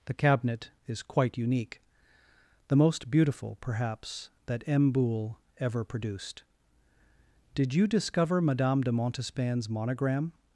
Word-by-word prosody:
The 135 - -5
cabinet 125 -5 +2 0.2
is 115 -4 -6
quite 130 -4 0
unique 120 -1 -2 0.9
the - - +5
most 150 -4 +4
beautiful, 135 -7 +2
perhaps, 115 -2 -5 0.2
that 120 -2 -4
M. 140 -1 +4
Boule 115 -4 0 0.2
ever 120 -3 -2
produced. 110 -4 -8 1.1
Did 135 -2 0
you 185 +7 +5
discover 180 -5 +2
Madame 135 -4 +3
de 125 -2 0
Montespan's 120 0 -2
monogram?" 130 +7 -2
125 Hz, 120 wpm, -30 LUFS, 115-140 Hz, 1.1 s, the